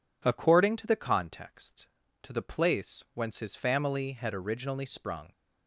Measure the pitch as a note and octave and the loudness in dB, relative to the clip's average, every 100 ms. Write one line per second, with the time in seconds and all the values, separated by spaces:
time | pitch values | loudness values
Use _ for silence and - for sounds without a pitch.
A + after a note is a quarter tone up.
0 | _ _ B2 - - E3+ G3+ A3+ A3 A3 | _ _ 0 2 6 8 6 0 0 -2
1 | B2+ G#2 E2+ - E2+ - - - - _ | 2 0 0 -12 -16 -14 -16 -16 -20 _
2 | _ _ - A#2+ - - F3 A#2+ - - | _ _ -8 -8 -6 0 2 2 -2 -8
3 | - - A2+ - - - B2+ C#3 D3 C#3 | -10 -6 -4 -4 -6 -2 0 2 0 -2
4 | C3+ B2+ A#2+ G2 F#2 A2+ C3 C3+ C#3 G2+ | -4 -4 -4 -2 -4 -4 -4 -4 -2 -4
5 | G2+ E2 D#2 _ _ _ | -4 -8 -10 _ _ _